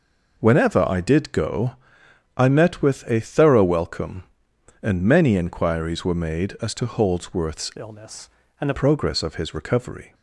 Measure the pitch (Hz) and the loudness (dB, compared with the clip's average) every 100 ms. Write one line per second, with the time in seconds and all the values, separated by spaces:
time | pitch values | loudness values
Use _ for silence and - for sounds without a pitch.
0 | _ _ _ _ 110 143 247 101 82 92 | _ _ _ _ 4 4 4 2 2 0
1 | 92 147 - - 76 71 123 - _ _ | 2 2 2 -4 -2 -2 -4 -6 _ _
2 | _ _ _ - 127 139 175 - 143 135 | _ _ _ 0 2 4 2 2 -2 -2
3 | - 113 - - 156 123 92 85 87 - | -2 -4 -2 4 6 6 4 2 -2 -8
4 | 82 92 - _ _ _ _ _ - 90 | -10 -10 -18 _ _ _ _ _ -4 0
5 | 95 165 151 98 85 - 87 82 82 82 | 4 4 4 2 -2 -2 -2 -2 -4 -4
6 | 92 87 82 80 101 - 107 - 120 - | -4 -2 -4 -4 -6 -6 -10 -6 -6 -2
7 | 101 90 - 90 80 78 - - 110 107 | 0 -2 -6 -6 -6 -6 -12 -12 -18 -18
8 | 110 - - _ _ _ 143 131 135 151 | -20 -20 -20 _ _ _ -6 0 0 0
9 | 82 73 82 - 80 78 - 123 - - | -2 -4 -8 -8 -8 -10 -4 -4 -4 -16
10 | - _ | -18 _